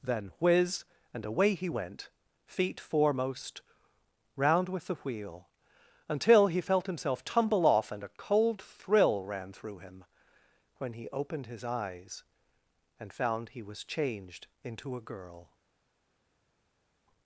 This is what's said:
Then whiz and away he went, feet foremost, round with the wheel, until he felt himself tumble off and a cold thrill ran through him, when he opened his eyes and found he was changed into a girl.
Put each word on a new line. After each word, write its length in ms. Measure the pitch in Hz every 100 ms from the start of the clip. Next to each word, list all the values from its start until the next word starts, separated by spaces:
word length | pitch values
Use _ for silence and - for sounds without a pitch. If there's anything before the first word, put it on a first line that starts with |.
Then 280 | - 117 98 -
whiz 440 | 175 175 180 - - _ _
and 120 | 120
away 280 | 107 123 202
he 160 | 180 180
went, 400 | 120 90 104 - _ _ _ _
feet 340 | - 185 185
foremost, 800 | - 156 147 131 131 127 - - _ _ _ _ _ _ _ -
round 320 | 139 170 180
with 180 | 180 -
the 80 | 214
wheel, 520 | 139 113 101 87 - _ _ _ _ _ -
until 380 | 147 - 226 202
he 140 | 170
felt 260 | 170 190 185
himself 380 | 170 151 127
tumble 420 | - 233 226 208 160
off 260 | 110 -
and 100 | 104
a 80 | 101 -
cold 460 | - 208 226 214
thrill 600 | - - - 214 156 101
ran 280 | 95 98 92
through 260 | 98 110 98
him, 260 | 92 95 - _ _ _ _ _ _ _
when 160 | 127
he 140 | 113 117
opened 360 | 135 143 156 113
his 160 | 113
eyes 600 | 120 120 98 90 87 - _ _ _ _ _ _ _ _
and 140 | 107
found 380 | - 123 113 113
he 120 | 131
was 220 | 101 104
changed 640 | - - 143 107 92 - - _
into 340 | 123 110 135 123
a 40 |
girl. 480 | 113 107 90 87 85 _ _ _ _ _ _ _ _ _ _ _ _ _ _ _ _ _